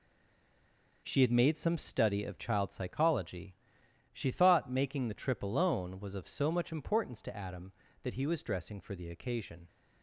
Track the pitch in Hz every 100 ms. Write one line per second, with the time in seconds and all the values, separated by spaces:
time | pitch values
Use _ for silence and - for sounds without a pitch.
0 | _ _ _ _ _ _ _ _ _ _
1 | - 135 123 120 131 156 165 170 - -
2 | 110 101 98 92 - 104 101 - 92 -
3 | 165 127 87 87 90 - _ _ _ _
4 | _ - 135 - 180 170 - 127 139 143
5 | 120 104 - 123 98 120 180 113 90 95
6 | 101 98 - - 143 175 170 160 - 220
7 | 190 123 - 101 95 90 92 _ _ _
8 | 127 113 139 165 - 95 - 104 - 92
9 | 85 85 - 120 - 85 85 _ _ _